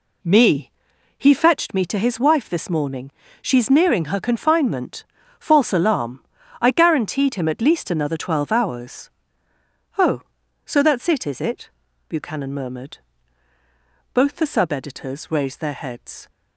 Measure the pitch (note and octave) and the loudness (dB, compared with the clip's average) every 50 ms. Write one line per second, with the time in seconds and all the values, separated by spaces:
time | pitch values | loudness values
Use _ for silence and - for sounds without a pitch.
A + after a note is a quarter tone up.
0 | _ _ _ _ _ E3+ F#3 A3 B3 G#3+ D3+ E3 - _ _ _ _ _ _ _ | _ _ _ _ _ 4 4 6 6 6 4 0 -4 _ _ _ _ _ _ _
1 | _ _ _ _ - C#4 C#4 - - E4 D4 - - - - F#3+ F#3 - - G3 | _ _ _ _ 4 4 4 6 4 2 2 2 -4 -4 -2 -2 -2 -2 -2 -2
2 | G3+ B3 A#3 - B3 D4 D#4+ C#4+ - - F3 E3 - - E3+ D#3 D3 C#3 C3+ B2+ | -2 -2 -2 2 2 2 2 2 0 -4 -6 -6 -4 -2 -2 -2 -2 -2 -6 -8
3 | C3 C#3 _ _ _ _ - _ - - - B3+ A3 - C4+ D4+ F4 F4+ C4 G3 | -10 -12 _ _ _ _ -20 _ -4 0 2 2 4 4 4 4 4 4 2 0
4 | D#3 C#3+ F#3 F#3+ - - A#3+ - - D#4 D#4+ E4 D4 A3+ D3 B2+ B2+ - - - | -2 -2 -4 -4 -2 -2 -4 0 2 2 2 2 2 0 -2 -4 -6 -8 -12 -18
5 | - _ _ _ _ _ _ _ - - D#4 D4 B3+ - - E3+ F3 G#3+ G#3 C#3+ | -18 _ _ _ _ _ _ _ 0 4 4 4 4 2 0 0 2 2 0 0
6 | A#2+ A#2 B2+ - _ _ _ _ _ _ - - - B3+ - - E4 F4 E4 C4+ | -2 -6 -8 -14 _ _ _ _ _ _ -6 0 0 2 4 4 4 4 4 2
7 | A3 F3+ - C4+ C#4+ C#4 - G3+ E3 D#3 D3+ - A3 C#4 E4+ - - - F3 D#3 | -2 -2 -2 0 0 0 0 -2 -2 -2 -2 0 2 2 2 0 -2 -4 -2 -2
8 | D3 C#3+ D#3+ D#3 - - E3 D3 D3 - G#3+ A#3+ A#3 E3+ B2 A#2+ B2 B2 - - | -2 -2 -4 -6 -4 -2 -2 -2 0 0 0 0 0 0 -4 -8 -10 -14 -16 -20
9 | - _ _ _ _ _ _ _ _ _ _ _ _ _ _ _ _ _ _ - | -20 _ _ _ _ _ _ _ _ _ _ _ _ _ _ _ _ _ _ 0
10 | F#4+ C4 D3 B2 _ _ _ _ _ _ _ _ _ - - C#4+ C#4 D#4 C#4 B3 | 0 0 0 -2 _ _ _ _ _ _ _ _ _ -2 0 2 4 4 2 0
11 | - - E4 - - D3+ C3 - D3 G#3+ B3+ _ - _ _ _ _ _ _ _ | 0 -2 -2 0 -2 -6 -4 -4 -4 -6 -4 _ -14 _ _ _ _ _ _ _
12 | _ _ F3+ D3+ - - D#3+ D3 C#3 C3+ C#3 C#3+ C3+ B2+ B2+ B2 B2+ D#3 - _ | _ _ -6 -6 -6 -6 -8 -6 -6 -6 -6 -6 -6 -6 -8 -10 -12 -14 -16 _
13 | _ _ _ _ _ _ _ _ _ _ _ _ _ _ _ _ _ _ _ _ | _ _ _ _ _ _ _ _ _ _ _ _ _ _ _ _ _ _ _ _
14 | _ _ _ B3 C4+ C#4+ - - D#4+ C#4+ - A#3+ F3+ - D#3 C3+ C3 C#3 - - | _ _ _ -2 -2 -2 -2 -4 -4 -2 0 -2 -2 0 -2 -8 -8 -10 -14 -10
15 | - C3+ C3+ D3 - _ - D3+ C#3 C3+ - _ E3 D3 C#3 - - C3+ A#2+ - | -10 -10 -10 -10 -8 _ -4 -2 -2 -4 -6 _ -8 -8 -8 -8 -10 -10 -12 -12
16 | _ - - - - _ _ _ _ _ _ | _ -20 -20 -20 -20 _ _ _ _ _ _